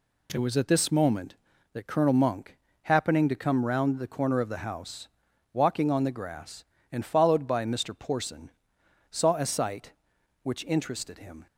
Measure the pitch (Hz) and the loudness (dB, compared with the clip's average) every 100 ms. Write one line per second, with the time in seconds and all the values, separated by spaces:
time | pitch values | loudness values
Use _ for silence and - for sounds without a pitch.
0 | _ _ _ - 123 127 131 165 - 156 | _ _ _ -2 0 0 2 2 4 4
1 | 151 104 90 - _ _ _ 117 - 156 | 4 2 -4 -16 _ _ _ -14 -4 2
2 | 147 127 131 95 - _ _ _ - 156 | 4 4 2 0 -14 _ _ _ 2 2
3 | - 156 151 127 147 135 120 127 139 131 | 4 2 2 0 0 0 0 0 0 -2
4 | 123 - 135 127 110 101 110 87 90 - | -6 -2 0 0 -2 -4 -8 -10 -12 -16
5 | - _ _ _ _ 120 151 - 147 139 | -18 _ _ _ _ 0 0 2 0 2
6 | 135 120 92 78 - - _ _ _ 123 | -2 -4 -10 -12 -14 -20 _ _ _ -8
7 | 110 156 165 156 131 123 113 120 - 104 | 0 4 6 4 2 -2 -2 -4 -4 -8
8 | - 127 - 78 85 _ _ _ _ _ | -6 -4 -4 -12 -20 _ _ _ _ _
9 | _ - 160 165 139 - 107 101 - _ | _ 2 2 2 -2 -2 -2 -4 -14 _
10 | _ _ _ _ 131 123 - 160 - 120 | _ _ _ _ -6 -6 -2 -2 -2 -10
11 | - 90 95 80 80 | -10 -14 -16 -18 -20